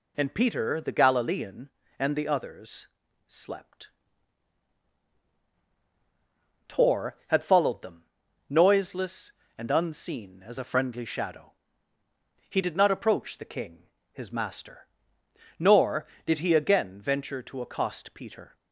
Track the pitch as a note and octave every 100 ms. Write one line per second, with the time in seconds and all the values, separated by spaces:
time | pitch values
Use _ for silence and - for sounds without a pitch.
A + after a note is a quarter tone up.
0 | _ - C#3 - A#3+ C#3+ A2+ D#3 D3+ A#2+
1 | C3+ C3 A#2+ F#3 G2+ G2+ C#3 _ _ _
2 | C#3 D3 D3 C#3 F#2 E2 A2 - - _
3 | _ _ _ - - - - _ - _
4 | _ _ _ _ _ _ _ _ _ _
5 | _ _ _ _ _ _ _ _ _ _
6 | _ _ _ _ _ _ - - F#3 A2
7 | A2+ - _ D#3 - F#3 D3 G#2+ F#2 E2+
8 | _ _ _ _ _ C#3+ F#3 G3+ F3+ F3+
9 | F#3 - - _ _ - A#2 D3+ E3+ D#3
10 | - C#3 F#2+ F#2 F#2+ A#2+ B2 C3 C3 A#2
11 | A#2 - G2 - - _ _ _ _ _
12 | _ _ _ _ _ F#3+ F3 D#3+ G3+ G3
13 | A3 E3 - - - C3+ G2 E2+ _ _
14 | _ - G#2+ A#2 G#2 - - - - _
15 | _ _ _ _ - _ E3+ G3+ A2+ C3
16 | - - - D3+ F3 D#3+ D#3 G3 G2 G2
17 | G#2+ C#3 C3+ C3+ - C3 A#2+ - A#2 -
18 | - - A#2 - F2 _ _